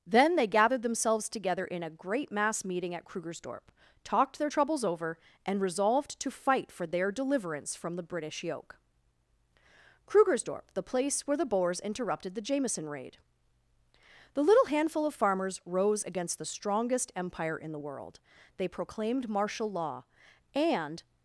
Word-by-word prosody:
Then 260 - +7
they 285 -8 +4
gathered 225 +5 +6
themselves 225 -2 +1
together 190 -4 -2
in 175 -1 -6
a 165 - -6
great 200 - -4
mass 210 +1 +1
meeting 180 -1 -4
at 165 - -10
Krugersdorp, 170 -4 -10 0.3
talked 265 +3 +2
their 295 0 +1
troubles 295 -3 +1
over, 165 -2 -2 0.3
and 195 +1 -1
resolved 205 - +1
to 270 - -2
fight 265 +1 +1
for 175 - -6
their 180 +4 0
deliverance 205 - -2
from 170 0 -7
the 180 - -5
British 165 -2 -7
yoke. 165 -2 -8 1.3
(Krugersdorp 405 - +5
the 190 - -3
place 255 +2 0
where 290 +1 +2
the 340 - +1
Boers 180 - +1
interrupted 200 -4 -4
the 235 - -5
Jameson 225 - -1
raid.) 145 -3 -11 1.2
The 285 +1 +2
little 470 +6 +9
handful 305 +1 +1
of 300 -2 -1
farmers 190 -5 +1
rose 195 +4 +2
against 175 -3 -3
the 155 - -9
strongest 230 +7 0
empire 170 -3 -4
in 155 0 -10
the 150 - -8
world. 145 -2 -11 0.4
They 185 - -1
proclaimed 220 +8 -4
martial 210 +1 -1
law 165 -5 -5 0.5
and 170 - 0
205 Hz, 155 wpm, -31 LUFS, 175-260 Hz, 1.3 s, little